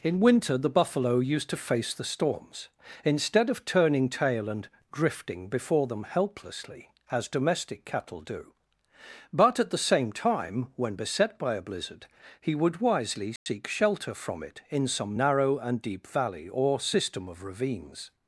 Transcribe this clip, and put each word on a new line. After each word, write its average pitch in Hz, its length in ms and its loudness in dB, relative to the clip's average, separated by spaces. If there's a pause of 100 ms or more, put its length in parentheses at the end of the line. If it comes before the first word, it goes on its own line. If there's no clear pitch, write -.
In 170 160 2
winter 226 380 6
the 135 120 2
buffalo 127 500 4
used 139 320 0
to - 120 -4
face 117 300 0
the - 100 -8
storms, - 680 -4 (360)
instead 214 460 2
of - 140 -4
turning 147 440 4
tail 120 400 0
and 107 180 -6 (240)
"drifting" 98 560 -4
before 135 380 0
them 107 200 -8
helplessly, - 880 -6 (200)
as 120 160 -2
domestic 147 580 -2
cattle - 360 -6
do. - 340 -12 (760)
But 226 280 6
at 214 100 2
the 175 80 -2
same 135 340 2
time, 127 640 -2
when 113 200 -2
beset 147 420 0
by 123 180 -2
a 95 60 -4
blizzard, 92 460 -10 (320)
he 160 160 -2
would 170 260 0
wisely 120 500 0
seek - 360 -8
shelter - 480 0
from 90 260 -8
it - 280 -14
in 139 180 0
some 104 320 -2
narrow 139 420 2
and 120 220 -4
deep 98 260 -8
valley 92 420 -4
or 135 300 0
system - 480 -2
of 87 160 -14
ravines. 98 680 -8 (180)